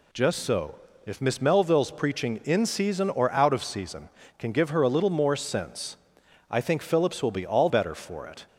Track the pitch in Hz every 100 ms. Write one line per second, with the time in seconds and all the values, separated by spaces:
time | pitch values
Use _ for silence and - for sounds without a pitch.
0 | _ - 131 - - 104 76 - - -
1 | - 98 131 - 135 196 170 160 127 -
2 | 147 139 123 110 139 175 226 - 202 185
3 | 196 131 123 135 147 127 - 104 92 82
4 | - _ - _ 113 113 160 160 131 143
5 | 196 160 143 143 - 110 71 - - -
6 | _ _ _ _ _ 113 120 160 - 165
7 | 175 - 123 98 90 110 170 117 85 78
8 | - 80 73 - -